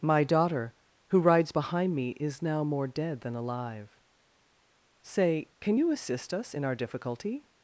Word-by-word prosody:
My 155 Hz, -1 st, +5 dB
daughter, 150 Hz, -7 st, +2 dB, 0.4 s
who 190 Hz, -, +7 dB
rides 170 Hz, -2 st, +6 dB
behind 175 Hz, +3 st, 0 dB
me, 125 Hz, -4 st, -2 dB
is 145 Hz, +2 st, -5 dB
now 155 Hz, -2 st, 0 dB
more 140 Hz, -2 st, -1 dB
dead 155 Hz, +1 st, -4 dB
than 120 Hz, 0 st, -7 dB
alive 120 Hz, -3 st, -7 dB, 1.0 s
say, 165 Hz, -5 st, +1 dB
can 210 Hz, +3 st, +2 dB
you 320 Hz, +6 st, +4 dB
assist 130 Hz, -, -3 dB
us 205 Hz, +7 st, -4 dB
in 145 Hz, -1 st, -4 dB
our 130 Hz, -1 st, 0 dB
difficulty?' 125 Hz, -, -6 dB
150 Hz, 155 wpm, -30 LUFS, 125-175 Hz, 1.0 s, who